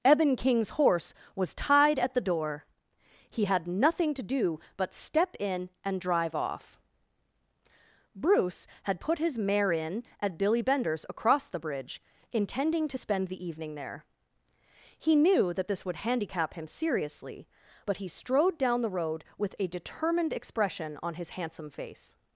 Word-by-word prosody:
Eben 290 Hz, 0 st, +7 dB
King's 235 Hz, -3 st, +2 dB
horse 180 Hz, -, +3 dB, 0.2 s
was 190 Hz, -2 st, +1 dB
tied 290 Hz, 0 st, +5 dB
at 250 Hz, +1 st, 0 dB
the 250 Hz, -, +2 dB
door. 160 Hz, -5 st, -2 dB, 0.6 s
He 220 Hz, -4 st, 0 dB
had 185 Hz, -3 st, +1 dB
nothing 300 Hz, -, +3 dB
to 260 Hz, -, -5 dB
do 200 Hz, -, 0 dB, 0.2 s
but 190 Hz, -1 st, -2 dB
step 350 Hz, +3 st, +1 dB
in 185 Hz, -2 st, -3 dB
and 195 Hz, -1 st, -2 dB
drive 170 Hz, -2 st, 0 dB
off. -, -, -5 dB, 1.4 s
Bruce 300 Hz, -, +2 dB, 0.2 s
had 195 Hz, -3 st, -1 dB
put 330 Hz, +1 st, -1 dB
his 325 Hz, -5 st, 0 dB
mare 200 Hz, -2 st, +2 dB
in 165 Hz, +7 st, -2 dB, 0.2 s
at 200 Hz, -5 st, -2 dB
Billy 215 Hz, +6 st, +3 dB
Bender's 240 Hz, -, +1 dB
across 270 Hz, +5 st, +3 dB
the 175 Hz, -, -6 dB
bridge, 140 Hz, -5 st, -6 dB, 0.3 s
intending 285 Hz, +9 st, +1 dB
to 265 Hz, -3 st, -4 dB
spend 195 Hz, -6 st, 0 dB
the 180 Hz, 0 st, -8 dB
evening 160 Hz, -2 st, -7 dB
there. 145 Hz, -, -9 dB, 0.9 s
He 320 Hz, -1 st, +4 dB
knew 300 Hz, -, +5 dB
that 185 Hz, +2 st, -3 dB
this 195 Hz, -2 st, 0 dB
would 175 Hz, -4 st, -4 dB
handicap 205 Hz, -8 st, -1 dB
him 160 Hz, -2 st, -8 dB
seriously, 235 Hz, -, -2 dB, 0.4 s
but 200 Hz, -2 st, -1 dB
he 195 Hz, -, -7 dB
strode 285 Hz, -, +2 dB
down 245 Hz, -3 st, +2 dB
the 230 Hz, -, 0 dB
road 160 Hz, -4 st, -3 dB
with 205 Hz, -2 st, -3 dB
a 195 Hz, -, 0 dB
determined 320 Hz, -, -1 dB
expression 180 Hz, -10 st, -3 dB
on 170 Hz, -1 st, -4 dB
his 175 Hz, 0 st, -6 dB
handsome 160 Hz, -3 st, -6 dB
face. -, -, -7 dB
200 Hz, 160 wpm, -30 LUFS, 170-265 Hz, 1.4 s, Eben